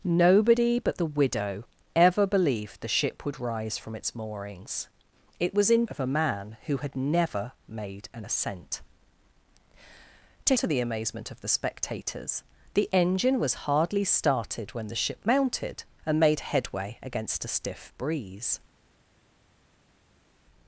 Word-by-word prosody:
Nobody 210 +7 +6
but - - -1
the 175 - +1
widow 125 -10 0 0.3
ever 180 +4 +7
believed 150 - 0
the - - -6
ship - - +1
would 145 - -5
rise 110 -3 -3
from 110 - -10
its 110 - -4
moorings. 100 -4 -6 0.5
It 175 +2 0
was 205 +1 +5
in 230 0 +6
of - - -10
a 130 - 0
man 110 -8 -1
who 145 -3 0
had 140 -1 -7
never 135 -5 0 0.2
made 105 -2 -9
an 115 -3 -11
ascent. 100 -4 -2 1.7
To 265 - +7
to - - +2
the 140 -6 +1
amazement 110 -2 -3
of - - -14
the - - -11
spectators - - -1 0.3
the 205 - +3
engine 190 +8 +4
was - - 0
hardly 165 +8 +2
started 120 - +2
when 110 -3 -6
the 115 - -8
ship - - 0
mounted 260 +2 +1 0.2
and 155 0 +1
made 155 -1 +5
headway 115 -6 -3
against 115 -4 -3
a - - -8
stiff - - -4
breeze. 120 -6 -2
140 Hz, 140 wpm, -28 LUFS, 110-180 Hz, 1.7 s, ever